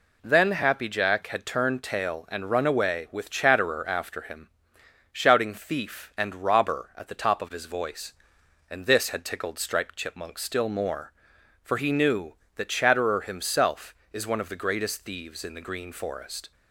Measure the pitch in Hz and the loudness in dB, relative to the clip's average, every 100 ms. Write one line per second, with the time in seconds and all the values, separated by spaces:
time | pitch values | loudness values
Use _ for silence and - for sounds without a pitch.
0 | _ _ 113 156 190 190 135 135 113 104 | _ _ 4 6 6 2 2 2 -2 2
1 | 95 104 - 104 - 123 127 127 - 104 | 2 2 -2 -8 -4 0 0 0 -4 -2
2 | 92 82 - 104 95 117 147 127 98 85 | -2 -4 -6 -8 0 2 4 2 2 0
3 | 80 101 - - 135 127 87 78 87 90 | -4 -10 -8 4 6 6 4 -2 -2 -4
4 | - - - 78 78 _ _ _ - _ | -4 -12 -10 -14 -16 _ _ _ -20 _
5 | _ - 135 123 107 101 - 151 104 - | _ 2 6 6 4 -6 -6 -6 -4 -10
6 | - - 104 92 95 110 104 71 - - | -12 -6 -4 -2 4 4 4 -2 -8 -16
7 | 85 - 113 104 92 87 80 87 80 - | -14 -2 0 0 -2 -10 -8 -6 -6 -8
8 | - _ _ _ _ _ _ 90 95 131 | -16 _ _ _ _ _ _ -8 4 4
9 | - 87 - 104 87 80 - 85 87 - | 4 -6 -8 -6 -6 -6 -2 -2 -2 -8
10 | 92 - 82 - - 127 113 101 98 76 | -10 -8 -12 -8 -4 -2 0 0 -2 -4
11 | 76 _ _ _ _ _ - 120 143 143 | -10 _ _ _ _ _ -4 -2 0 2
12 | 147 110 80 _ _ - 101 - 127 123 | 2 2 -4 _ _ -10 -6 2 6 6
13 | 117 104 104 92 - - 107 76 - _ | 4 0 -2 -8 -2 2 2 0 -16 _
14 | _ 107 107 113 107 92 98 104 104 - | _ -10 -4 -2 -4 -4 -2 -2 -4 -6
15 | - 92 80 78 87 82 82 90 90 - | -10 -10 -10 -12 -12 -10 -8 -8 -8 -8
16 | 87 69 - - - _ _ | -8 -8 -10 -14 -14 _ _